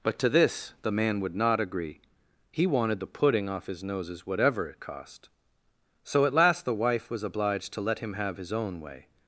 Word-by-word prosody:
But - - 0
to - - +3
this - - +3
the 110 - -2
man 110 0 +1
would 95 -3 -4
not 115 +2 +3
agree. 90 -7 -5 0.5
He 165 +3 +2
wanted 115 - +1
the 95 - -7
pudding 110 -9 +2
off 95 -2 -6
his 95 -1 -8
noses 95 -2 -7
whatever 95 0 +2
it - - -17
cost. - - -13 0.7
So 140 0 +3
at 140 - +1
last 175 +2 +6
the 125 - 0
wife 115 +1 0
was 115 -3 -5
obliged 105 -1 -2
to 105 - -5
let 110 +2 -1
him 110 -3 -7
have 100 -2 -4
his 95 +1 -8
own 105 -6 -3
way. 70 -4 -15
105 Hz, 205 wpm, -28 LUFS, 95-115 Hz, 0.7 s, last